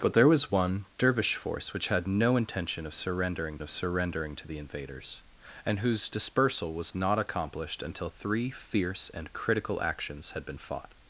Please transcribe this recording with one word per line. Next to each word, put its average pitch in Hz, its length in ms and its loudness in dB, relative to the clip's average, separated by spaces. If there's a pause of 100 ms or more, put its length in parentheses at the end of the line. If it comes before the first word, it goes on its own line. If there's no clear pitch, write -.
But 95 120 2
there 120 140 10
was 156 240 6
one 95 360 2 (100)
Dervish 123 380 4
force - 400 -4
which - 140 -2
had 92 200 2
no 113 300 4
intention 90 480 -2
of 78 100 -6
surrendering 90 640 -2
of 76 100 -6
surrendering 87 640 0
to - 120 -12
the 78 100 -8
invaders, 69 640 -10 (420)
and 104 160 2
whose 113 300 2
dispersal 107 640 2
was 82 200 -2
not 95 240 2
accomplished 82 640 -4
until 85 280 -4
three 113 400 -2
fierce 95 580 0
and - 240 -8
critical 107 500 0
actions 73 500 -4
had 76 120 -6
been 71 140 -8
fought. - 360 -8 (160)